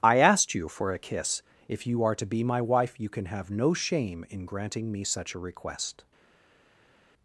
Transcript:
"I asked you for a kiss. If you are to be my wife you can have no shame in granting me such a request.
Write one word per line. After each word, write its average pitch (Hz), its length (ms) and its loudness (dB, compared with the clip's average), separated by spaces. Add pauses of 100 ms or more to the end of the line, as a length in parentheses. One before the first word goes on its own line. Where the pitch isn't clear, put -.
"I 117 140 8
asked 185 380 6
you 85 120 -2
for 95 240 -4
a 90 80 -4
kiss. - 440 -4 (240)
If 110 180 -6
you 120 180 0
are 110 120 2
to 113 100 -6
be 113 180 -2
my 123 160 0
wife 123 400 2
you 110 80 -4
can 101 180 -6
have 95 260 -6
no 123 240 2
shame 98 560 -2
in 92 160 -8
granting 104 480 -6
me 101 100 -6
such - 320 -6
a 92 40 -8
request. - 680 -10 (1200)